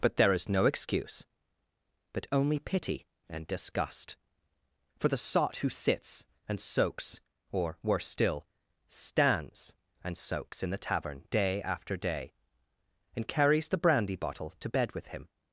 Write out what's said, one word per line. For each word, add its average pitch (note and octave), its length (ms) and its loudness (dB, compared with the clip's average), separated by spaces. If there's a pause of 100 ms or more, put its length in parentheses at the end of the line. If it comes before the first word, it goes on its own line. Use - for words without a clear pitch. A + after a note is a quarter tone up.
But - 160 2
there G#2 160 6
is F2+ 160 0
no G2 160 4
excuse, - 580 0 (880)
but - 200 -6
only C#3+ 260 2
pity - 480 -2 (240)
and D#2+ 160 -8
disgust, - 720 -4 (800)
for - 100 2
the C3+ 100 4
sot - 400 2
who C#3 120 0
sits - 560 0 (240)
and G#2 100 0
soaks - 600 0 (320)
or, E2+ 320 0
worse G#2 240 2
still, E2+ 400 0 (400)
stands - 880 0 (300)
and F2 140 -4
soaks - 460 -4
in F2+ 80 0
the G2+ 80 -2
tavern D2+ 500 -4
day G2 320 0
after F#2+ 340 -4
day, D#2+ 380 -4 (840)
and A2+ 120 -4
carries D3+ 400 2
the F#3 100 0
brandy A#2 380 2
bottle D#2 440 -6
to A#2 100 -6
bed A#2+ 280 0
with - 120 -8
him. C#2+ 200 -10 (260)